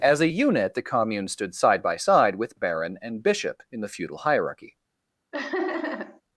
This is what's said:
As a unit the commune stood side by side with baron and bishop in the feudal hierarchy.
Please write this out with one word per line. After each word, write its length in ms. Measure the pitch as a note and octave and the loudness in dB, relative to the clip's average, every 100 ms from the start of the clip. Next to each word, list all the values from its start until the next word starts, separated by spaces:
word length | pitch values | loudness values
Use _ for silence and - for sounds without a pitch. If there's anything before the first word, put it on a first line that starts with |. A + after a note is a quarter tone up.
As 180 | C#3 D3 | 4 4
a 80 | E3 | 2
unit 500 | E3+ C#4+ D3+ F#2+ | 2 2 2 0
the 80 | - | -2
commune 440 | - B2+ A2+ G#2 F#2+ | -2 -2 0 -2 -6
stood 300 | - G2 - | -6 -8 2
side 260 | B2 G2 | 4 4
by 140 | F2+ E2+ | 0 -2
side 400 | - F#3 A2 F#2+ | 4 6 6 2
with 240 | A#2 _ | -6 _
baron 400 | F#2 E2 E2+ F#2 | -4 -2 -4 -8
and 180 | A2+ A2+ | -12 -2
bishop 440 | - G#2 D#2 - - | 0 0 -4 -8 -14
in 80 | A#2 | -10
the 80 | G#2+ | -10
feudal 300 | - D#2+ D2 | -8 -10 -4
hierarchy. 600 | D3+ C3+ D#2 - A#2 _ _ _ _ _ _ D4 C4+ F#4 F#4 E4 D4+ A#3 - - _ | 0 2 0 -6 -18 _ _ _ _ _ _ -10 -6 -4 -4 -4 -8 -10 -12 -18 _